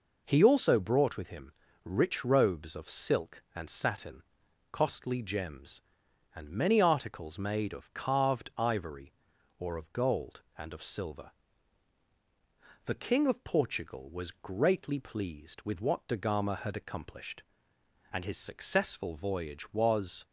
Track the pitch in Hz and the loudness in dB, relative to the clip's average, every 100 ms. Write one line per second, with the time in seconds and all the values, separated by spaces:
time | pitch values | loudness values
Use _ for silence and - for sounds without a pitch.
0 | _ _ - 143 214 277 - 117 92 127 | _ _ 2 8 10 8 6 4 4 2
1 | 143 - 92 82 67 _ _ _ - 95 | 2 0 -8 -10 -12 _ _ _ -4 2
2 | 180 - 123 135 110 80 78 87 - - | 2 0 4 6 6 2 -6 -10 -8 -8
3 | - 123 85 - _ 85 80 - 123 101 | 0 0 0 -16 _ -10 -6 -2 -2 -2
4 | 85 67 _ _ _ _ _ - 156 - | -10 -14 _ _ _ _ _ -2 -2 0
5 | 131 123 101 98 87 67 71 - _ _ | -4 -4 -2 -4 -4 -10 -12 -14 _ _
6 | _ _ _ 78 73 92 170 226 175 143 | _ _ _ -14 -8 -2 4 6 6 4
7 | - - 80 82 101 107 104 - - - | 0 -10 -10 -6 -2 -2 -2 -6 -10 -8
8 | - 139 135 127 - - 117 110 85 71 | 0 2 2 0 -4 -2 0 0 -2 -10
9 | 71 _ _ _ _ _ 90 82 80 - | -16 _ _ _ _ _ -4 -4 -6 0
10 | 127 101 65 - _ - 80 80 - - | 2 0 -4 -14 _ -12 -10 -8 -6 -4
11 | 87 71 - _ _ _ _ _ _ _ | -6 -8 -16 _ _ _ _ _ _ _
12 | _ _ _ _ _ _ - - - - | _ _ _ _ _ _ -20 -14 -6 -6
13 | - 262 285 - - 165 127 - - 65 | 2 4 4 2 2 2 2 -4 -8 -12
14 | 67 90 87 - - 95 156 190 - 143 | -8 -6 -6 -8 -8 2 2 2 -4 -6
15 | - 110 95 73 76 - - 90 117 175 | -4 -4 -4 -6 -14 -10 -6 -2 -2 -2
16 | - 113 110 104 101 95 107 - - 85 | -4 -4 0 0 0 -2 -6 -8 -8 -8
17 | - - - - _ _ _ _ _ _ | -8 -14 -14 -14 _ _ _ _ _ _
18 | _ 92 90 95 - - - 190 190 - | _ -6 -4 -6 -8 -6 0 0 0 -6
19 | 92 76 98 92 80 73 - 104 113 110 | -6 -4 -2 -2 -4 -8 -8 0 2 2
20 | 95 - - | -2 -10 -10